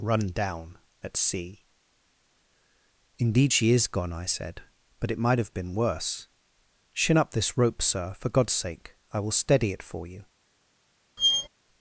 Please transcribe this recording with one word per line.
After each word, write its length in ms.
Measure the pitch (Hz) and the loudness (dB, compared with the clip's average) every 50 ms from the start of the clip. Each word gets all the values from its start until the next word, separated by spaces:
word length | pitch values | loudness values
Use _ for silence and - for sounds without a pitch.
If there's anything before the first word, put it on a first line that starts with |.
Run 280 | 104 107 113 110 107 95 | 0 2 0 2 0 0
down 500 | 87 110 101 95 87 82 82 82 87 - _ _ _ _ - | -2 -2 -2 -2 -4 -8 -12 -14 -18 -20 _ _ _ _ -14
at 120 | 95 - | -4 -2
sea." 520 | - - - - 95 85 90 101 - _ _ _ _ _ _ _ _ _ _ _ _ _ _ _ _ _ _ _ _ _ _ _ _ _ _ _ _ _ _ _ - | 0 0 0 0 -4 -8 -10 -14 -20 _ _ _ _ _ _ _ _ _ _ _ _ _ _ _ _ _ _ _ _ _ _ _ _ _ _ _ _ _ _ _ -2
"Indeed 340 | 120 117 104 120 139 139 | 0 2 4 4 4 4
she 200 | - - 113 110 | 2 2 4 4
is 140 | 123 120 - | 4 4 2
gone," 280 | - - 95 90 87 82 | 0 -2 -4 -4 -4 -6
I 100 | 82 87 | -6 -4
said. 380 | 90 - - 92 85 - - - _ _ _ _ _ _ _ | -4 -4 -4 -4 -10 -10 -14 -18 _ _ _ _ _ _ _
"But 120 | - 104 | -4 -4
it 60 | - - | -2 0
might 200 | 113 117 127 120 | 2 2 2 2
have 140 | 107 - | 0 -2
been 220 | _ 98 92 90 90 | _ -6 -6 -4 -2
worse. 540 | 107 120 110 82 76 - - - - - _ _ _ _ _ _ _ _ _ _ _ _ _ _ | 0 0 0 -2 -2 -4 -4 -4 -6 -10 _ _ _ _ _ _ _ _ _ _ _ _ _ _
Shin 240 | - - - 160 160 | -2 2 4 4 4
up 140 | 147 - | 4 2
this 260 | - 117 - - - - | 0 0 0 0 2 2
rope, 240 | 123 117 - - | 2 2 2 0
sir, 320 | - - - 95 87 90 95 | 0 0 0 -2 -4 -6 -10
for 160 | - - 123 | -6 -6 2
God's 240 | - 135 120 - - | 2 2 4 4 0
sake. 420 | - - 92 82 - _ - _ _ _ _ | 0 -2 -4 -10 -12 _ -20 _ _ _ _
I 80 | - 107 | -6 -4
will 180 | 101 107 - - | -2 0 0 0
steady 340 | - - 143 127 120 101 | 4 4 4 4 4 0
it 100 | 92 - | -2 -6
for 240 | - - - - 85 | -10 -12 -10 -10 -10
you." 180 | 87 90 101 98 _ _ _ _ _ _ _ _ _ _ _ _ _ _ _ _ _ _ - 784 807 - - - - _ _ _ _ _ _ | -12 -14 -18 -20 _ _ _ _ _ _ _ _ _ _ _ _ _ _ _ _ _ _ 0 0 2 2 0 -2 -8 _ _ _ _ _ _